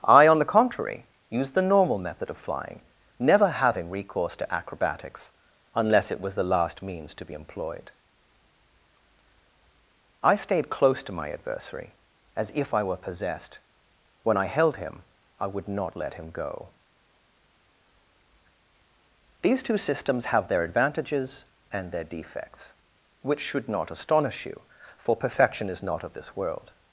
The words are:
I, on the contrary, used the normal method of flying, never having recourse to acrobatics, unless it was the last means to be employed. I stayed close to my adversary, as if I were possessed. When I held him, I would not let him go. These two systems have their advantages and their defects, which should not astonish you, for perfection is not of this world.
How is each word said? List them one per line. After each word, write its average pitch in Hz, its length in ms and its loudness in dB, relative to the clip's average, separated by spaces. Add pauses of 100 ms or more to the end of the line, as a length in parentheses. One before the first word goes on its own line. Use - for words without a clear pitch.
I, 139 240 10
on 160 120 8
the 147 60 4
contrary, 208 600 0 (240)
used 135 240 -4
the 190 80 4
normal 185 380 4
method 85 320 -8
of 78 60 -8
flying, - 420 -8 (400)
never 180 300 6
having 113 400 0
recourse 95 480 -4
to - 160 -6
acrobatics, - 760 -6 (440)
unless 107 360 4
it - 80 -4
was 95 140 -6
the 98 100 -2
last 90 380 0
means 90 340 -10
to 87 100 -12
be 69 100 -12
employed. 78 580 -10 (2250)
I 175 120 6
stayed 180 340 -2
close 131 340 2
to - 80 -8
my 78 200 -8
adversary, - 640 -10 (400)
as 107 200 -4
if 139 180 -2
I 107 80 2
were 95 160 -2
possessed. 87 640 -8 (640)
When 110 140 2
I 95 80 2
held 151 320 2
him, 90 260 -10 (360)
I 101 80 -4
would 98 200 -6
not 98 300 -4
let 78 160 -6
him 82 180 -12
go. 82 380 -10 (2750)
These 254 220 2
two 220 140 0
systems 131 480 0
have 104 220 2
their 90 160 2
advantages 131 840 -2 (280)
and 92 180 -6
their 85 140 -4
defects, - 680 -12 (480)
which 147 200 -2
should 123 260 -4
not 87 240 -2
astonish 147 540 0
you, - 160 -10 (360)
for - 180 2
perfection 117 540 2
is 90 140 -6
not 85 220 -4
of 82 80 -12
this - 240 -12
world. 90 340 -4 (220)